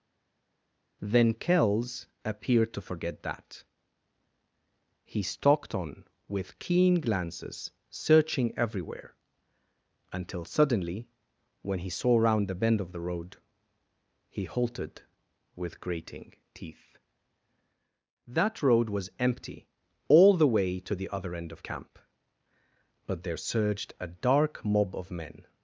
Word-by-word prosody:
Then 115 +2 +4
Kells 120 - +1 0.2
appeared 115 +1 +1
to - - -5
forget 85 -2 -7
that. - - -9 1.4
He 105 - -4
stalked 145 +9 +2
on 85 -6 -6 0.2
with 100 -1 -6
keen 180 0 +4
glances 90 - -4 0.2
searching 155 -6 +3
everywhere, 105 -7 -4 1.0
until 90 -1 -6
suddenly, 110 - +1 0.6
when 95 -2 -2
he 95 +2 -7
saw 120 +7 +3
round 110 -3 +3
the 95 - -4
bend 115 +2 +2
of 90 -2 -7
the 85 - -7
road, 85 0 -6 0.9
he - - -5
halted 120 -1 -4 0.5
with 90 -2 -7
grating 85 -2 -8 0.2
teeth. - - -15 1.3
That 185 - 0
road 120 -5 +4
was 100 -2 -4
empty 125 0 -2 0.4
all 185 +7 +10
the 155 -3 +6
way 95 -6 +1
to 100 +3 -4
the 95 +1 -6
other 95 -3 -5
end 85 -1 -7
of 80 - -15
camp, - - -9 1.1
but 90 -2 -4
there 85 -3 -4
surged 105 -3 -2
a 90 - -5
dark 135 - +1
mob 105 -2 +1
of 90 -1 -8
men. 80 -3 -10
105 Hz, 120 wpm, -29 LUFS, 90-120 Hz, 1.4 s, all